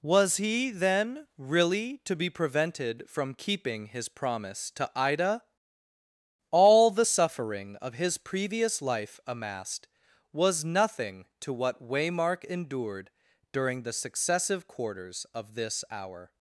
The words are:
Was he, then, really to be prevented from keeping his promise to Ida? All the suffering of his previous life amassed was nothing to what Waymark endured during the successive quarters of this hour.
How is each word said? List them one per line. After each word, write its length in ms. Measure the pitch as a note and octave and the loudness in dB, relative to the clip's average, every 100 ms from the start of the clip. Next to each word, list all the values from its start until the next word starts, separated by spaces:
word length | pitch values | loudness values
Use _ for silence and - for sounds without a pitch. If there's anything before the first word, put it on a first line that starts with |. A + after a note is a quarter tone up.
Was 340 | D3 F#3+ F#3+ - | 4 4 4 2
he, 340 | G#3+ A#3 C4 | 0 0 -2
then, 560 | F#3+ F#3+ F#3+ A3 C#4 D4+ - | 0 2 2 0 -6 -14 -14
really 600 | C3+ E3 F3 G3 A#3 C#4+ | 0 2 4 2 -2 -8
to 100 | - | -6
be 160 | E3+ F3+ | -2 -2
prevented 760 | - D#3 C#3+ E3 E3+ B2 A#2 - | -2 0 2 0 -2 -6 -6 -8
from 280 | - C3+ | -4 -4
keeping 520 | C3 - G3+ C3 A2 G#2+ | -6 -4 -2 -2 -6 -8
his 220 | B2 A2+ | -8 -10
promise 640 | - C3+ A#2 F#2+ G#2 - | -4 -2 -2 -6 -8 -10
to 180 | - C#3 | -4 -4
Ida? 480 | - C3+ D3 F3+ A#3 _ _ _ _ _ _ _ _ _ _ _ | 0 0 2 0 0 _ _ _ _ _ _ _ _ _ _ _
All 400 | E3 G3 A3 A3+ | 8 10 10 8
the 160 | G3 | 6
suffering 720 | A3+ - E3 - A2+ G2+ G2+ G2+ | 2 4 2 0 -6 -6 -8 -10
of 180 | B2+ A#2 | -10 -2
his 200 | F3 - | -2 -2
previous 680 | - F#3+ G3+ A3+ A3+ - | -4 -4 -2 0 0 0
life 380 | C3+ A2+ G#2 - - | -2 -2 -4 -10 -10
amassed 640 | A#2+ G#2+ G2 F#2+ - - _ _ _ _ | -8 -6 -8 -10 -12 -14 _ _ _ _
was 320 | D3+ F#3 E3 | 2 2 2
nothing 640 | D#3+ F3+ G#3+ - G#2+ F#2+ F#2 _ | 0 2 2 0 -8 -8 -20 _
to 100 | - | -8
what 340 | B2 B2+ - A#2+ | -2 -2 -4 -4
Waymark 600 | C#3 D#3+ F3 E3+ F3+ - | -2 0 0 -2 -2 -6
endured 640 | F3+ D#3 C3+ A2 G2 F#2+ _ _ _ _ | -8 -4 -4 -4 -6 -12 _ _ _ _
during 300 | C3+ C3 B2+ | -2 -2 -2
the 100 | A#2 | -6
successive 760 | - B2 - - F3 - F#3+ - | -6 -6 -4 0 0 0 -4 -6
quarters 580 | - A2+ F#2+ F2+ F2+ - | -6 -6 -6 -12 -12 -10
of 200 | A#2 G#2+ | -10 -10
this 300 | A2 A2 - - | -6 -4 -6 -8
hour. 420 | G#2+ F#2+ F2 F2+ _ | -10 -10 -14 -18 _